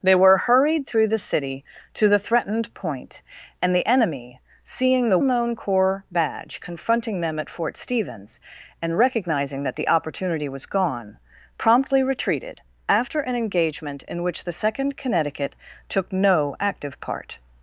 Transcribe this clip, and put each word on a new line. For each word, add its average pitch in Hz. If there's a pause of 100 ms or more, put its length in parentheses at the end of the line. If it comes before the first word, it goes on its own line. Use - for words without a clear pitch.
They 190
were 190
hurried 277
through 220
the 214
city 139 (300)
to 214
the 202
threatened 220
point, - (400)
and 180
the 180
enemy, 156 (220)
seeing 254
the 208
known 240
corps 190
badge 147
confronting 214
them 156
at 147
Fort -
Stevens, 120 (400)
and 165
recognizing 147
that 135
the -
opportunity 160
was 135
gone, 123 (400)
promptly 269
retreated, 254 (280)
after 247
an 247
engagement 165
in 175
which 175
the 175
Second 269
Connecticut 151 (320)
took -
no 185
active 190
part. - (240)